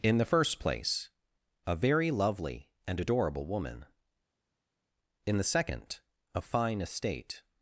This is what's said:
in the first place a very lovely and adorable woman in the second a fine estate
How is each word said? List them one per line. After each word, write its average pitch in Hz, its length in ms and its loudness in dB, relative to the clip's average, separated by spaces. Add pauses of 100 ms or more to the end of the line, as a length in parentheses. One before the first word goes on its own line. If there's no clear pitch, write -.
in 113 140 6
the 117 80 4
first 160 320 2
place - 540 -2 (560)
a 87 80 0
very 147 340 2
lovely 98 640 0 (160)
and 90 140 -2
adorable 85 480 0
woman 76 400 -6 (1400)
in 104 100 2
the 95 80 2
second - 540 -4 (380)
a 90 40 0
fine 113 400 -2
estate - 640 -6 (180)